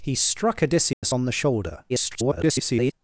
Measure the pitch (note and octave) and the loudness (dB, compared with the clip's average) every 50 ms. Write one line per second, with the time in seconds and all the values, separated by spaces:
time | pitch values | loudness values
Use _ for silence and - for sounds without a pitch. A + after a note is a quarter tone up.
0 | - C#3+ C3 - - - - - G#3 A3+ A3 - D#3+ C#3 E3 E3 - - - _ | -2 -2 -2 0 0 0 0 0 0 -2 2 2 2 2 4 2 2 0 -4 _
1 | - - C3 B2+ B2+ B2+ A#2 - - D3 B2 A2 F#2 D#2+ - - - _ B2 B2 | -2 -2 0 0 0 0 -2 0 0 2 0 0 -2 -4 -8 -10 -6 _ -2 -2
2 | - - - - A#2 C3 - - D3+ D#3 - C3+ - - C3 A2+ A#2+ C3+ - _ | -2 -4 -4 -2 -2 0 0 2 0 0 0 0 -2 0 0 2 2 0 0 _